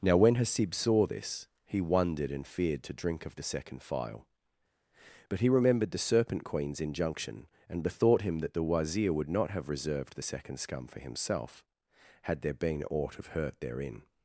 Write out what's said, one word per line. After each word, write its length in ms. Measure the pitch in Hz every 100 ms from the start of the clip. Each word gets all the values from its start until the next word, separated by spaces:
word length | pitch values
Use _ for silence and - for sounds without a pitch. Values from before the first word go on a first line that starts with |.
Now 140 | 98 90
when 200 | 110 120
Hasib 380 | 120 - 98
saw 320 | - 117 110 98
this, 420 | 50 - - - _ _
he 160 | 101
wondered 500 | 85 92 90 76 71
and 160 | 69 71
feared 360 | - 87 71
to 100 | -
drink 320 | 71 85 82 -
of 100 | -
the 80 |
second 400 | - 73 - 67
phial; 460 | - 67 58 55 - _ _ _ _ _ _ _ - - _
but 120 | 92
he 80 | 123
remembered 420 | 131 123 120 101
the 80 | -
Serpent 460 | - 113 117 90
queen's 360 | - 76 73 71
injunction 680 | 76 73 82 76 - 55 71 _ -
and 140 | 85
bethought 400 | 85 - 117 117
him 160 | 98 82
that 160 | 78
the 80 | 85
Wazir 500 | 80 85 78 95 101
would 160 | 76 73
not 220 | 92 92
have 180 | 98 69
reserved 460 | 73 76 73 67
the 80 | -
second 380 | - 67 - 67
scum 280 | - 67 62
for 120 | 50
himself, 680 | 64 58 - 87 58 - _ _ _ _ - _
had 220 | - 82
there 100 | 78
been 320 | 69 82 76 -
aught 280 | 78 69 -
of 100 | -
hurt 320 | 85 73 -
therein. 420 | 67 62 69 53 _ _